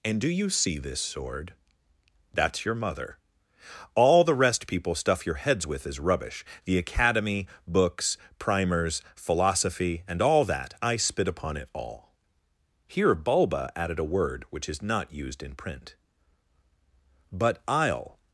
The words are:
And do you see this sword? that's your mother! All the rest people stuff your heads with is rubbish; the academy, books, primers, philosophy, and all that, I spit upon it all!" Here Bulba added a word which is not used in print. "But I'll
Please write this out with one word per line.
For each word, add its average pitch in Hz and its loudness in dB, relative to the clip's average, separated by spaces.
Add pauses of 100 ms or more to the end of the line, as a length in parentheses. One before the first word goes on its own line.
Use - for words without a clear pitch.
And 110 0
do 135 0
you 190 0
see 98 0
this 67 -6
sword? 69 -8 (800)
that's - 0
your 113 0
mother! 98 -6 (760)
All 147 8
the 165 4
rest 127 2
people 85 -2
stuff - 0
your 80 0
heads 92 0
with 71 -6
is 69 -8
rubbish; 76 0 (180)
the - 2
academy, 104 0 (180)
books, 90 0 (200)
primers, 90 0 (140)
philosophy, 90 0
and 87 -4
all 147 6
that, 69 -4
I 120 -2
spit - -2
upon 78 -6
it 71 -10
all!" 58 -12 (760)
Here 190 2
Bulba 85 0
added 82 -4
a 78 -4
word 71 0
which - -8
is 76 -8
not 104 -4
used 69 -10
in 69 -12
print. - -12 (1300)
"But 107 0
I'll 131 0 (140)